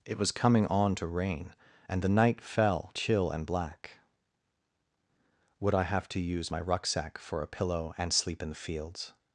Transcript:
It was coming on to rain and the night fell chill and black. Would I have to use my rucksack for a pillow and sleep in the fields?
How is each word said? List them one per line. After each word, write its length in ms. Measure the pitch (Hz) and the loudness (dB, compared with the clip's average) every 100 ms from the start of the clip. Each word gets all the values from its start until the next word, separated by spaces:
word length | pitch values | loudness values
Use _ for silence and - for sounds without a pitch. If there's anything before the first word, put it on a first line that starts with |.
It 120 | - 107 | -8 -2
was 140 | 101 | -2
coming 360 | - 120 117 98 | 2 6 6 4
on 280 | 98 101 | 4 2
to 100 | 92 | 2
rain 480 | 82 87 95 78 85 - - - - | -2 -2 -2 -4 -8 -14 -20 -20 -4
and 140 | 92 | -2
the 60 | 95 | 2
night 320 | 104 117 113 | 6 4 2
fell 500 | - - 107 87 - | -4 2 4 2 -4
chill 360 | - - 107 87 | -6 0 2 2
and 160 | 78 80 | -2 -2
black. 520 | 90 80 - - - _ _ _ _ _ _ _ _ _ _ _ _ _ _ _ _ | -2 -4 -10 -20 -20 _ _ _ _ _ _ _ _ _ _ _ _ _ _ _ _
Would 160 | 101 | 2
I 80 | 95 | 2
have 240 | 87 95 - | 2 -2 -2
to 120 | 98 | -4
use 320 | 87 87 82 | -2 -4 -4
my 100 | 82 | -4
rucksack 580 | 85 90 - - 76 - | 0 -2 0 -4 -6 -14
for 240 | - 80 | -8 -6
a 60 | 76 | -6
pillow 460 | - 90 85 80 - | -4 -2 -2 -4 -6
and 160 | 87 | -2
sleep 300 | - - 82 | 0 -2 -6
in 80 | 80 | -8
the 60 | 76 | -8
fields? 580 | - 78 78 90 - _ _ | -8 -6 -8 -12 -14 _ _